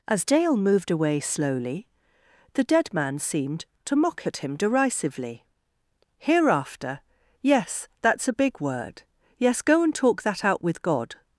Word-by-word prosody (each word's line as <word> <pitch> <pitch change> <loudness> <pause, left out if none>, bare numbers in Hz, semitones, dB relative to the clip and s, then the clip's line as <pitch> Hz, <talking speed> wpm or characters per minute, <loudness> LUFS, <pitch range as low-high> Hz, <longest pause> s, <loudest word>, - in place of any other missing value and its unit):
As 215 -6 +1
Dale 305 0 +4
moved 200 -2 +2
away 155 -4 +1
slowly, 135 - -3 0.7
the 270 - +2
dead 325 +3 +2
man 145 -2 -2
seemed 150 0 -3 0.2
to 280 - -1
mock 325 +3 +1
at - - -4
him 140 -3 -7
derisively. 155 - -1 0.7
"Hereafter 320 -1 +1 0.4
yes, 270 -3 +2
that's 230 +3 +2
a 255 0 -2
big 270 -8 +1
word. 130 -5 -6 0.4
Yes, 250 -1 +2
go 310 +2 +5
and 315 -2 +2
talk 250 -5 +2
that 210 -1 -2
out 190 -3 +2
with 170 -1 -2
God." 145 -9 -2
200 Hz, 150 wpm, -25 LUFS, -, 0.7 s, go